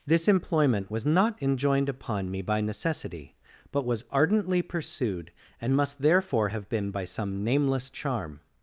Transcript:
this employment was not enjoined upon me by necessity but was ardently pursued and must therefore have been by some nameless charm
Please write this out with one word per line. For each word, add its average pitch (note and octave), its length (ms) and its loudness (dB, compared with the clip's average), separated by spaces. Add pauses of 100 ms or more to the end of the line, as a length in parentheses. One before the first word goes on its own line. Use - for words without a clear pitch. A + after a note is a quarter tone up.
this E3 220 4
employment D3+ 600 4
was A2 160 -2
not F#3 360 2
enjoined C#3 460 0
upon G#2 440 -4
me F#2+ 100 -2
by G#2+ 180 0
necessity G#2 760 -4 (360)
but C#3 140 -2
was A#2+ 240 -2
ardently F3+ 540 2
pursued G#2 680 -4 (300)
and B2+ 140 2
must C#3 260 -2
therefore C#3 480 2
have G2+ 220 -4
been G2+ 240 -2
by G2 100 -4
some G2 400 -4
nameless C3 480 0
charm F2+ 480 -4 (240)